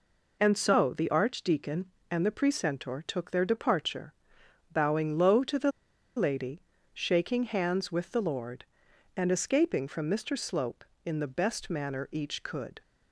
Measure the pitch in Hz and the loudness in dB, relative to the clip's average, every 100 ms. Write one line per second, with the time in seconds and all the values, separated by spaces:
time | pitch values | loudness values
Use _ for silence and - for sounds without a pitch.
0 | _ _ _ _ 208 208 - 233 135 - | _ _ _ _ 2 4 4 4 4 0
1 | 165 156 226 - - 151 147 160 185 _ | 0 2 0 -2 0 0 0 -6 -6 _
2 | _ 170 190 - 277 277 156 135 - 135 | _ -2 -2 2 0 2 -2 -4 -6 -6
3 | - 185 170 180 185 226 - 175 - 139 | -4 -6 -2 -2 0 0 2 0 -2 -8
4 | 147 _ _ - - _ _ 160 147 156 | -14 _ _ -20 -20 _ _ 0 2 2
5 | 156 151 180 220 262 277 285 - _ _ | 0 4 6 6 4 0 0 -2 _ _
6 | _ - 165 135 131 160 _ _ _ - | _ 0 0 0 -4 -10 _ _ _ -10
7 | - 175 175 247 240 208 175 185 180 170 | 2 2 2 -2 0 0 0 0 -2 -4
8 | 175 240 190 135 117 123 - _ _ _ | -2 -2 0 -2 -6 -12 -16 _ _ _
9 | _ - 180 180 - 277 349 143 135 - | _ -2 0 0 2 2 2 0 -4 -4
10 | 151 214 - 277 - 165 123 - - _ | -2 -2 -2 -6 -2 -2 -2 -6 -20 _
11 | - 156 143 131 202 - - 160 143 135 | -6 -4 -4 -2 -2 -2 -6 -4 -4 -6
12 | - 160 147 - - 151 110 - _ _ | -6 -6 -6 -8 -8 -8 -8 -12 _ _
13 | _ | _